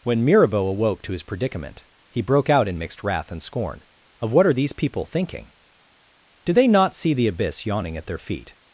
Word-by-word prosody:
When 120 -1 +1
Mirabeau 110 - +5
awoke 100 0 -1
to - - -8
his 90 - -6
predicament, - - -7 0.2
he - - -4
broke 140 +2 +2
out 140 -8 +5
in 90 -3 -5
mixed 85 -1 -8
wrath - - -3
and 80 -3 -9
scorn: - - -4 0.4
"Of 115 - -3
what 185 - +7
are 155 - +5
these 140 +2 0
people 150 - -4
thinking? 170 +2 -6 0.9
Do 175 - +1
they 250 +1 +6
not 190 -4 +5
see 165 - +2
the 125 -5 +1
abyss 90 - -2
yawning 80 -1 -4
at 80 - -12
their - - -7
feet? - - -10
125 Hz, 205 wpm, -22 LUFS, 95-160 Hz, 0.9 s, what